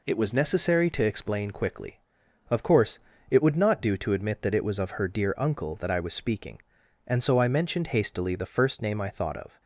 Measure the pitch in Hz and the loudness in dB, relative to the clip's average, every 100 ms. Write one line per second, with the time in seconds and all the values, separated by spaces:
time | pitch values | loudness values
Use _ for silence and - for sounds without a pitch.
0 | - 95 101 123 147 185 - 170 170 - | -4 -2 0 0 0 0 2 2 2 0
1 | 107 - - 104 101 - 101 - 50 - | 0 -2 -4 -4 -6 -4 -4 -4 -16 -16
2 | _ _ _ _ _ 120 - 160 110 - | _ _ _ _ _ -2 4 4 4 -2
3 | _ _ - 131 151 151 208 208 107 95 | _ _ 2 4 4 4 2 2 0 -2
4 | - 98 104 104 101 104 104 98 95 - | 0 0 -2 -2 0 0 0 -4 -4 -4
5 | 95 107 98 - 143 151 78 78 90 90 | -4 0 -2 0 -2 -2 -6 -6 -2 -2
6 | 85 - - 110 - 53 _ _ _ _ | -2 -4 -4 -4 -6 -16 _ _ _ _
7 | - 123 131 123 123 139 170 175 165 117 | -2 0 4 4 4 2 0 -4 0 0
8 | 104 - 92 90 92 - 131 - 107 107 | 0 -2 -2 -2 -2 0 0 0 -4 -4
9 | 98 - 85 73 - _ | -6 -4 -4 -4 -14 _